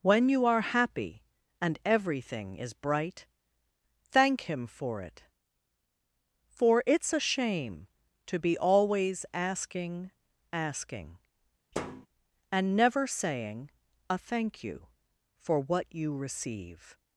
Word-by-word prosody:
When 215 +7 +7
you 260 -3 +4
are 230 -1 +3
happy 245 0 0 0.4
and 170 -3 0
everything 130 - -1
is 125 +2 -8
bright, 150 - -3 0.8
thank 265 -7 +5
Him 130 -6 -4
for 115 -3 -7
it, 90 - -16 1.2
for 235 0 +5
it's 305 +5 +3
a 315 - +2
shame 160 - -1 0.4
to 180 -2 -3
be 170 0 +1
always 195 -1 +3
asking, 180 0 -4 0.4
asking, 135 - -6 1.3
and 190 +1 +1
never 250 +4 +5
saying 130 - -4 0.4
a 185 - +1
"Thank 225 0 -4
you" - - -10 0.5
for 160 -3 +1
what 175 +6 -1
you 155 -3 -5
receive. 115 - -8
175 Hz, 110 wpm, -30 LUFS, 135-220 Hz, 1.3 s, When